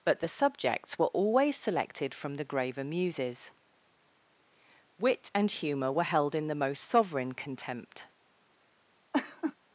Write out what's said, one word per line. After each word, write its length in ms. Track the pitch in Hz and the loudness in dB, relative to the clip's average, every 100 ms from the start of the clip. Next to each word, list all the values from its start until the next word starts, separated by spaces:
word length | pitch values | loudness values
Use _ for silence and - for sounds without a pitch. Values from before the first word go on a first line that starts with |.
But 160 | - 147 | 2 0
the 80 | 165 | 0
subjects 720 | - 277 - 127 113 - - | 2 2 2 -2 -2 -6 0
were 160 | 165 | 2
always 440 | - 202 240 294 277 | 4 4 4 2 0
selected 560 | - 165 - - 139 | -2 -2 -2 -4 -6
from 220 | - 147 143 | -4 -8 -6
the 100 | 147 | -4
graver 400 | 139 127 127 139 | -2 -2 -4 -4
muses; 680 | 165 180 156 127 123 - _ _ _ _ _ _ _ _ _ _ _ _ - _ - | -2 -2 -2 -6 -6 -16 _ _ _ _ _ _ _ _ _ _ _ _ -20 _ 0
wit 320 | 240 - - 202 | 2 2 0 0
and 160 | 202 | 2
humour 400 | - 151 143 131 | 0 -2 0 0
were 140 | 143 | 0
held 320 | 165 165 143 156 | 2 4 4 0
in 100 | 156 | -2
the 80 | |
most 300 | 147 139 139 | 0 0 -2
sovereign 480 | - 233 196 147 127 | 4 4 4 -2 -2
contempt. 760 | 127 143 131 - 123 - - - _ _ _ _ _ _ _ _ _ _ - - - 320 - _ | -6 -8 -8 -8 -10 -12 -16 -18 _ _ _ _ _ _ _ _ _ _ -4 -4 -8 -8 -8 _